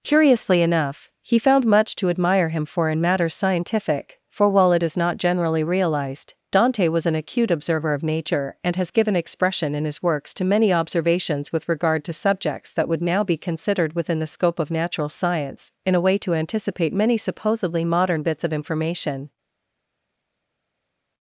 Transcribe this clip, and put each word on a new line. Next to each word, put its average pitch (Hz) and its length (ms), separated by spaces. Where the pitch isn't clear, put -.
Curiously 262 600
enough 160 460
he - 140
found 262 280
much 214 300
to 180 140
admire 175 400
him 156 160
for 160 240
in 156 100
matters 170 360
scientific, 185 920
for 208 220
while 190 240
it 170 80
is 170 160
not 175 200
generally 170 460
realized, 156 720
Dante 214 380
was 160 180
an 165 80
acute 202 380
observer 156 420
of 143 80
Nature 156 640
and 180 120
has 180 140
given 214 260
expression 175 600
in 147 100
his 151 160
works 160 320
to - 100
many 202 300
observations 165 800
with - 160
regard 160 360
to 165 80
subjects 175 600
that - 160
would 160 140
now 175 200
be 175 140
considered 170 560
within 165 240
the 156 100
scope - 300
of 151 140
natural 160 380
science, 160 640
in 185 80
a 180 80
way 190 160
to 180 160
anticipate 160 600
many 220 240
supposedly 175 680
modern 170 380
bits 160 200
of 156 80
information. 156 800